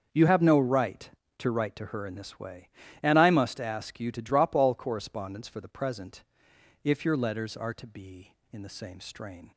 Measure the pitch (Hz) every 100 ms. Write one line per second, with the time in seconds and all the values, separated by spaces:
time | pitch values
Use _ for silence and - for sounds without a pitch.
0 | _ 151 165 185 165 147 127 131 110 -
1 | - _ _ _ 131 117 107 - 104 107
2 | 101 95 98 - 98 90 _ _ - -
3 | 151 156 175 165 120 - 117 110 - -
4 | 117 117 113 139 135 151 131 120 - 110
5 | - 110 95 101 - 107 95 - 135 110
6 | 92 - _ _ _ _ _ _ 147 147
7 | 165 151 117 107 110 - 113 113 120 104
8 | 95 92 98 _ _ 110 98 - 98 90
9 | - - 107 87 82